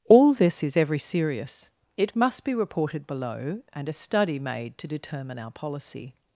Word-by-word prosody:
"All 265 +6 +12
this 175 - +3
is 145 -2 -2
every 155 -2 +4
serious. 150 - -3 0.3
It 205 +3 0
must 250 +2 +2
be 270 -3 -1
reported 160 -8 -2
below 135 - -6
and 145 0 -9
a 155 - -3
study 160 -1 0
made 125 -3 -7
to - - -9
determine 145 -4 -8
our 115 -1 -10
policy." 145 -3 -9
155 Hz, 170 wpm, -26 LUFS, 135-195 Hz, 0.3 s, All